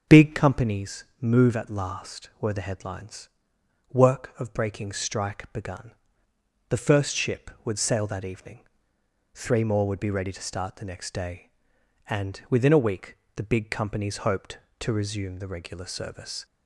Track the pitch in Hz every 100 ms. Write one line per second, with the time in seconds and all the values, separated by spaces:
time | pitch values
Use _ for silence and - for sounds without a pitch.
0 | _ 156 151 - 147 131 117 101 98 -
1 | - _ 117 120 123 113 - 101 92 95
2 | - - - _ 110 98 95 95 98 90
3 | 101 - - _ _ _ _ _ _ 123
4 | 127 131 - - 120 - 110 - 101 -
5 | - 113 101 101 - - 101 92 113 _
6 | _ _ _ _ _ _ _ 120 - 147
7 | 139 - - 101 - - - 104 - 117
8 | 104 98 95 92 - 113 _ _ _ _
9 | _ _ _ - - 117 113 104 101 98
10 | 104 98 95 92 - - 92 - 98 87
11 | - 104 90 87 _ _ _ _ _ _
12 | - 104 98 - - 123 131 156 110 92
13 | - - _ - 104 117 104 - 107 110
14 | 101 - 117 95 - - _ _ - 107
15 | 101 107 95 90 98 90 85 87 87 -
16 | 117 - - - - _